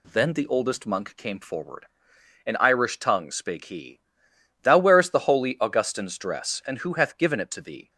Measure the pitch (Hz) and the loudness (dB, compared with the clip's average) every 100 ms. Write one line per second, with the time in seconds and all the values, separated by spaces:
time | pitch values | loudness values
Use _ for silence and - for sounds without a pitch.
0 | - 113 147 156 139 127 123 127 107 98 | -2 0 0 0 0 0 0 -4 -4 -4
1 | 104 - 113 98 - 85 71 - - _ | -4 -10 -10 -10 -8 -10 -8 -14 -18 _
2 | _ _ _ _ - 113 127 123 117 - | _ _ _ _ -6 2 4 4 0 -2
3 | - 98 76 - - 85 - 90 65 65 | 0 0 -2 -8 -8 -8 -10 -12 -14 -20
4 | _ _ _ _ _ _ - 170 185 180 | _ _ _ _ _ _ 4 6 8 6
5 | 175 139 - 139 127 127 110 110 104 - | 6 0 2 0 0 -2 0 0 -2 -6
6 | 95 - 95 73 - - - 135 175 165 | -10 -8 -8 -6 -8 -8 -8 -8 -6 -2
7 | 143 - 165 135 90 - 85 71 - | -2 0 -2 0 -6 -10 -14 -16 -18